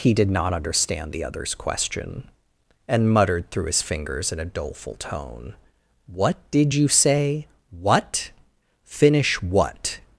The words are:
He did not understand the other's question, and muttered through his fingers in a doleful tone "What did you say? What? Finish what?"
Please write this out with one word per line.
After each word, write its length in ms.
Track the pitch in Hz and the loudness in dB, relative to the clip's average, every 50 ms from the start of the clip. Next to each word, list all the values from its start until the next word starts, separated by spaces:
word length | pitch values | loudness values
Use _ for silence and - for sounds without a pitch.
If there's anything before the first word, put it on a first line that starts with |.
He 140 | - 123 107 | 4 4 4
did 160 | 110 104 95 | 4 2 2
not 200 | 95 90 82 92 | 2 0 0 -2
understand 600 | 90 82 78 82 78 - - - 92 78 76 78 | -2 -4 -4 -4 -2 -2 -2 -2 -4 -6 -6 -8
the 120 | 76 80 76 | -8 -8 -8
other's 300 | 65 - 80 - - - | -8 -8 -8 -8 -8 -8
question, 680 | - - - - - - - - - - - - - - - _ _ _ _ _ _ _ _ _ _ _ | -6 -6 -6 -4 -4 -4 -4 -6 -8 -8 -8 -10 -12 -14 -16 _ _ _ _ _ _ _ _ _ _ _
and 240 | - 135 117 113 110 | -2 0 2 4 4
muttered 400 | 110 107 101 92 90 87 87 - | 6 4 4 4 2 -2 -4 -6
through 140 | - - 82 | -6 -4 -4
his 180 | 78 - - - | -2 -2 -2 -2
fingers 480 | - 87 76 76 - 65 73 - - | -2 -6 -6 -4 -6 -6 -4 -4 -6
in 80 | - 80 | -6 -6
a 60 | 80 | -8
doleful 500 | 90 - - 76 - - - - - - | -8 -8 -8 -8 -8 -10 -10 -12 -14 -12
tone 580 | - - - - 78 71 62 58 57 60 - - - _ _ _ _ _ _ _ _ _ | -12 -10 -8 -8 -10 -10 -10 -14 -14 -14 -16 -16 -18 _ _ _ _ _ _ _ _ _
"What 300 | - 87 90 98 120 185 - _ _ | -14 -2 0 0 0 0 -2 _ _
did 240 | - 147 151 147 | 4 4 4 4
you 160 | 135 147 147 139 | 4 4 4 4
say? 600 | - - - 147 139 147 143 143 147 151 147 _ _ _ _ _ | 4 4 4 4 2 2 0 0 -2 -4 -8 _ _ _ _ _
What? 600 | 95 85 92 98 113 - - - - - - - - _ _ _ _ _ _ _ _ _ _ | -18 -2 2 4 4 4 2 -2 -8 -8 -8 -10 -16 _ _ _ _ _ _ _ _ _ _
Finish 560 | _ - - 147 147 147 147 131 - - - | _ 2 4 6 6 6 6 2 2 -2 -2
what?" 580 | 101 87 92 98 78 58 - - - - - - - _ _ | -2 0 2 2 2 2 -2 -8 -10 -10 -10 -10 -18 _ _